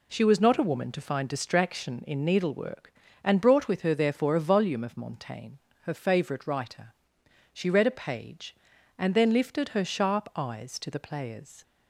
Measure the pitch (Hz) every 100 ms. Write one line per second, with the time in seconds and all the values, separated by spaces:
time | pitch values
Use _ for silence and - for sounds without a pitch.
0 | _ - 220 202 226 254 180 127 123 143
1 | - 143 135 143 - 175 180 - - 120
2 | - 143 151 190 175 127 90 - - _
3 | _ _ 196 196 233 277 277 185 165 151
4 | 147 143 147 160 156 202 208 120 117 -
5 | 117 117 - 123 117 135 _ _ - 156
6 | 190 185 - 135 - 139 120 - 113 _
7 | _ _ _ _ _ - 180 196 226 254
8 | - 117 113 - - _ _ _ _ -
9 | 190 190 226 226 254 - 285 214 180 -
10 | 196 208 - - 131 110 123 - - 143
11 | - 147 123 110 143 - _ _